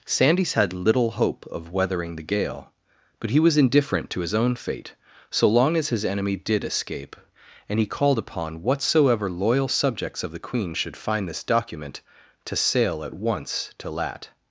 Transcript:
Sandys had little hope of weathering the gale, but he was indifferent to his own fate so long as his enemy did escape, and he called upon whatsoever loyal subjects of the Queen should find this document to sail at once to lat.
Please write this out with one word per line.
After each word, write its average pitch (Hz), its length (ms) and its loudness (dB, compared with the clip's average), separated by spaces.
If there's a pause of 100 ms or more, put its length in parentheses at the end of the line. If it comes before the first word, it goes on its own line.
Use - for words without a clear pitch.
Sandys 170 480 2
had 104 200 2
little 110 380 2
hope 98 400 0
of 85 200 -8
weathering 90 440 -2
the 80 80 -8
gale, 80 480 -4 (480)
but - 100 -4
he 127 100 4
was 156 180 4
indifferent 135 520 4
to 92 120 -2
his 87 120 -2
own 120 220 2
fate - 380 -8 (380)
so - 160 4
long 123 300 4
as 156 120 -2
his 104 140 0
enemy 98 320 0
did 104 280 0
escape, 73 520 -6 (540)
and 107 100 0
he 110 60 4
called 139 320 2
upon 82 440 -6
whatsoever 120 720 2
loyal 117 380 0
subjects - 540 -2
of 82 100 -6
the 82 60 -8
Queen 95 340 -4
should - 240 -6
find 107 300 -2
this 82 160 -8
document 82 580 -2 (420)
to - 120 -6
sail 90 480 0
at 71 100 -8
once 95 640 -4
to - 120 -8
lat. 78 400 -6 (220)